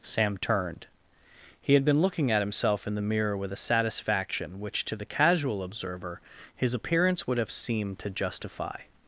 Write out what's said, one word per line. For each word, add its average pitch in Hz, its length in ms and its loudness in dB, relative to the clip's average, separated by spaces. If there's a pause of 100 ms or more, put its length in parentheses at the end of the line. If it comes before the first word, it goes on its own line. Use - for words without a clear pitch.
Sam 104 360 0
turned. 92 480 -2 (760)
He - 120 4
had 139 120 6
been 147 160 6
looking 165 300 2
at 107 100 4
himself 104 460 2
in 104 80 -2
the 104 60 0
mirror 107 360 0
with 98 160 -4
a 98 60 -4
satisfaction 101 1000 -2
which, 104 260 -4
to - 100 -4
the 101 100 -8
casual 143 560 2
observer, 90 600 -6 (340)
his 120 180 0
appearance 175 540 0
would 123 100 2
have 117 140 0
seemed 104 480 0
to 104 100 -4
justify. 95 680 -4 (300)